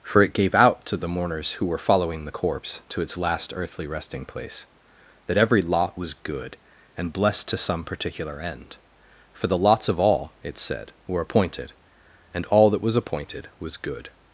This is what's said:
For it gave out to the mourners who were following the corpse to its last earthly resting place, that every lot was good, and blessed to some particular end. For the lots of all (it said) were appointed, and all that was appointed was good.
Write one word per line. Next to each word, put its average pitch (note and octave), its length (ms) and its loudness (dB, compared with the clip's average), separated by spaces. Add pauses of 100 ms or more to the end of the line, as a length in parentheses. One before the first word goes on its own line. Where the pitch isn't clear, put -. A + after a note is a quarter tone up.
For - 220 6
it F2 100 2
gave G2 220 2
out A2+ 320 6
to G2+ 100 -2
the E2 100 -6
mourners E2+ 460 -4
who - 120 -2
were E2+ 120 -2
following E2 480 2
the D2 60 -10
corpse - 600 -4
to - 120 -4
its D#2+ 160 -4
last E2+ 380 -2
earthly E2+ 300 -8
resting - 400 -8
place, - 400 -10 (600)
that A2 120 0
every G#2+ 240 4
lot F2 380 -2
was F2 160 -8
good, C2+ 440 -10 (400)
and F2 160 -6
blessed G2 360 0
to F2+ 80 -2
some E2 280 -2
particular D2+ 540 -8
end. D#2+ 380 -10 (560)
For - 140 -4
the F2+ 120 2
lots G#2 300 4
of E2+ 100 0
all F2+ 340 2 (100)
(it C#2+ 140 -8
said) - 360 -4 (140)
were F2+ 140 -2
appointed, E2 520 0 (600)
and F2 140 -4
all G#2+ 240 6
that G2+ 100 0
was A2 160 0
appointed - 520 -6 (100)
was D#2+ 180 -8
good. C2+ 340 -10 (240)